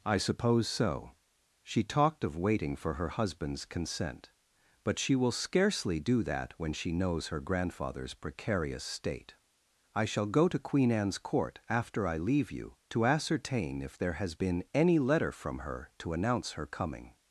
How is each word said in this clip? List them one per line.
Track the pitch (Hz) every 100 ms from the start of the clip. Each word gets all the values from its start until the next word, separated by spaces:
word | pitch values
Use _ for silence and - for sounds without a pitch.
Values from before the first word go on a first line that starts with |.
"I | 107 98
suppose | - - 120 117 110
so. | - 110 65 58 - _ _ _ _
She | - -
talked | 101 147 151 156
of | 98 78
waiting | 95 110 73
for | 69 82
her | 73 82
husband's | - 104 - 73 69
consent; | - 90 80 - 82 62 - _ _ _ _ _
but | - 98
she | -
will | 135 123
scarcely | - - 185 202 - 104 82
do | 76 123
that | 76 69 65 -
when | 80
she | 76 90
knows | 82 92 82 -
her | 78
grandfather's | 69 92 87 - 67 67 65
precarious | - 80 - - 98 73 62
state. | - - - 65 - - _ _ _ _ _
I | 104 107
shall | - 104
go | 147 175
to | 147
Queen | - 143 123
Anne's | 113 101 -
Court | - 143 71 - -
after | 117 - 120 95
I | 80
leave | 90 143 120
you, | 65 53 - _
to | 120 113
ascertain | 151 - 165 - 127 78 67
if | 67 -
there | 90
has | 80 95
been | 80 92 87 -
any | 139 175 165
letter | 127 156 78
from | - 78 65
her | 76 64 64 _
to | 87
announce | 82 110 120 -
her | - 73
coming. | - 87 60 60 _ _